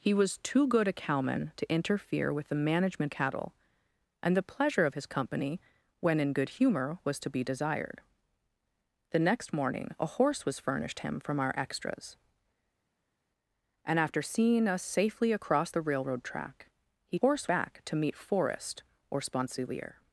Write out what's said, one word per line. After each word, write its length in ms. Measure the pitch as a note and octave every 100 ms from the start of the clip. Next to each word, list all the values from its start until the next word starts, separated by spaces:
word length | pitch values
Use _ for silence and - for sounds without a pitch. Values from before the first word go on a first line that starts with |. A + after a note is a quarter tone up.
He 140 | G#3
was 240 | G3+ G3 -
too 260 | - C4
good 220 | C#4+ A#3 G3+
a 60 |
cowman 580 | - - C#3+ C3 B2+ D3+ -
to 160 | -
interfere 600 | E3 - G#3 - D3+ C#3+
with 140 | D3 -
the 160 | D3
management 500 | D3+ E3 F#3+ - D3
cattle, 440 | - C3+ - - _ _ _ _ _ _ _
and 140 | E3+
the 140 | F#3 -
pleasure 360 | - D4 A#3+
of 100 | D#3
his 100 | D3
company, 560 | - - C3 C#3+ C#3 - _ _ _ _
when 180 | F3 D#3
in 140 | C#3+
good 160 | C#3 C3+ -
humor, 400 | C4 E3 C3 E3+
was 160 | - C#3+
to 80 | C3
be 120 | C3
desired. 600 | B2 C3 D3+ C3+ - - _ _ _ _ _ _ _ _ _ _ _
The 80 | E3
next 340 | E3 A#3+ -
morning 420 | D#3 C3 - - -
a 200 | E3 -
horse 280 | C#4 C#4+
was 140 | - -
furnished 400 | - C#3 - -
him 220 | D3+ D3+
from 180 | - C#3+
our 140 | C3
extras, 600 | - C3 - G1+ - - - _ _ _ _ _ _ _ _ _ _ _ _ _ _ _ _
and 140 | - D#3+
after 240 | D#3 D3+
seeing 440 | - - A3+ A#3 A3
us 140 | F#3
safely 520 | - - G#3+ - A#3
across 380 | G#3+ - D3 E3
the 120 | E3
railroad 420 | D#3 C3+ C3+ B2+
track, 480 | - - - - - _ _ _
he 140 | _ F3
horse 280 | B3+ D4
back 360 | - F3 - -
to 140 | - D#3
meet 180 | D3+
Forrest 680 | - - G3 C#3+ - - - _ _ _
or 100 | C#3+
Sponsilier. 800 | - C3 B2+ - B2+ B2+ - - _